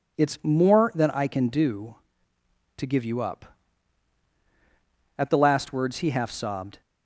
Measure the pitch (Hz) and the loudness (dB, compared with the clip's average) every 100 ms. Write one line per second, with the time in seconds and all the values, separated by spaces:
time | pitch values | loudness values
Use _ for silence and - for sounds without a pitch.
0 | _ - 147 - 151 151 185 214 226 160 | _ -2 -2 0 0 2 6 6 4 0
1 | 151 135 139 139 123 135 151 101 113 - | 0 0 -2 0 0 0 -2 -4 -12 -18
2 | _ _ _ _ _ _ _ - 139 135 | _ _ _ _ _ _ _ -12 -2 -2
3 | 113 120 107 - - _ _ _ _ _ | -2 -4 -6 -10 -20 _ _ _ _ _
4 | _ _ _ _ _ _ _ _ _ _ | _ _ _ _ _ _ _ _ _ _
5 | _ - 139 151 143 139 - 131 131 - | _ -6 0 4 4 2 -2 -4 -4 -2
6 | 165 127 120 - 110 98 98 - _ _ | -4 -2 -4 -6 -6 -6 -10 -16 _ _